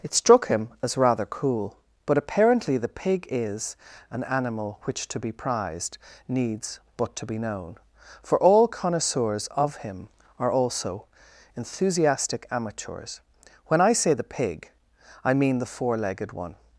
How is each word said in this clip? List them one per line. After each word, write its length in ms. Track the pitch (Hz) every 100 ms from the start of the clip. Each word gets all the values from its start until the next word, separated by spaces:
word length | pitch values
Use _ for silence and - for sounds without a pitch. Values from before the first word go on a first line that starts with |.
It 120 | -
struck 320 | - - 240 -
him 220 | 113 110 -
as 160 | 123 -
rather 300 | 127 113 101
cool; 520 | - 139 117 101 - _ _ -
but 100 | 147
apparently 580 | - - 220 247 180
the 140 | 131 113
pig 400 | - 190 190 -
is 460 | 127 110 107 - - - - -
an 140 | 117
animal 560 | 127 131 127 110 104 104
which 260 | - - -
to 100 | 123
be 140 | 117
prized 640 | 107 139 117 92 82 - - - - -
needs 540 | 127 120 110 - - _ -
but 220 | 113 -
to 80 | 113
be 120 | 110
known, 380 | 113 101 87 - _ _ - -
for 180 | - -
all 280 | 175 208 226
connoisseurs 760 | - 180 170 - 139 113 104 - -
of 260 | 147 -
him 240 | 110 95 95 _ _ -
are 140 | 123
also 560 | 131 123 - 104 95 - _ - - - -
enthusiastic 920 | - - 190 175 151 135 - 120 -
amateurs. 720 | 123 110 - - 87 - - _ _ - _ -
When 160 | 160
I 100 | 196
say 220 | 233 180
the 100 | 143
pig 480 | - - 113 80 - _ _ _ - - 127
I 80 |
mean 240 | 135 135 127
the 160 | 123
four 240 | - 123 113
legged 340 | 104 98 101
one. 240 | 101 87 - _